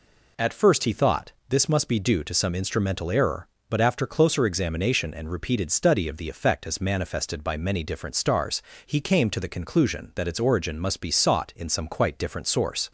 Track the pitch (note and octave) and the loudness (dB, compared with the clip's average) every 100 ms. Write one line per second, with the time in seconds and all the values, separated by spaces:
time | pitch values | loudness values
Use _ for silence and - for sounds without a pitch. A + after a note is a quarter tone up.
0 | _ _ _ - A#2 - G#3 D#3 A#2+ - | _ _ _ -2 -2 4 4 6 0 2
1 | C3 D#2 - _ _ C3+ - D3+ - A2+ | 2 2 -4 _ _ 0 2 0 2 0
2 | F#2+ F#2 D2 F2+ F#2+ F2 F#2+ A2+ G2 F#2 | 2 0 0 -2 -2 -2 -2 0 0 -2
3 | E2+ A2+ G#2+ - - _ _ G#2+ A#2+ - | 0 2 2 0 -10 _ _ 2 2 2
4 | C3 - D#3+ - A2+ F2 F2 D#2+ G#2 C3 | -6 2 2 4 0 0 -2 0 0 0
5 | D#2+ - D#2 F2 - A#2+ E2 - F3 C3 | -2 -8 -6 -6 -2 -2 0 2 2 2
6 | D#2 D2 D#2+ - - - - - F#2 F#2+ | 0 -4 -8 0 0 0 -4 -4 -2 -2
7 | F2+ D#2 - D#2+ D#2+ D#2 F2 G2 D#2+ E2 | -2 -4 -4 -6 -4 -2 -2 -2 -4 -6
8 | D2 - - G#2 - - - - - D3 | -6 -4 0 0 0 -6 -10 -20 -4 -4
9 | - F#3+ A2+ - F2 F#2 E2 F3 C3 - | 2 2 2 0 -6 -6 0 2 2 0
10 | - - F2 E2 B2 A2 E2 D#2 F#2 - | -8 -4 -4 0 2 2 0 -4 -4 -4
11 | E2+ - E3+ F#2+ - - E2+ - D#2+ - | -4 0 2 2 -2 -10 -6 -4 -4 -2
12 | G2 C#2+ E2+ F2 D2+ C#3 E2+ - - | -2 0 -6 -4 -2 -2 -2 -4 -6